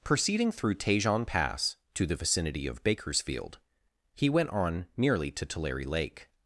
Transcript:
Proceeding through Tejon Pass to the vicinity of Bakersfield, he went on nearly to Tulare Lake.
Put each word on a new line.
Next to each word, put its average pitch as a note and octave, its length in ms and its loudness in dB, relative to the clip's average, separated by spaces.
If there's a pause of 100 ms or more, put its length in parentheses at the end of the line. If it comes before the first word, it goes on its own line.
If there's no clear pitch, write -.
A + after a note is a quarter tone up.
Proceeding G#3+ 480 2
through G#2 240 2
Tejon G#2+ 520 2
Pass - 500 -2 (180)
to F2+ 140 0
the E2 80 0
vicinity D2+ 520 -2
of B1 160 -8
Bakersfield, C#2+ 760 -2 (560)
he C#3+ 140 2
went D#3+ 220 2
on F2 440 0
nearly G#2+ 360 2
to - 140 -8
Tulare C2+ 400 -4
Lake. D2+ 440 -4 (160)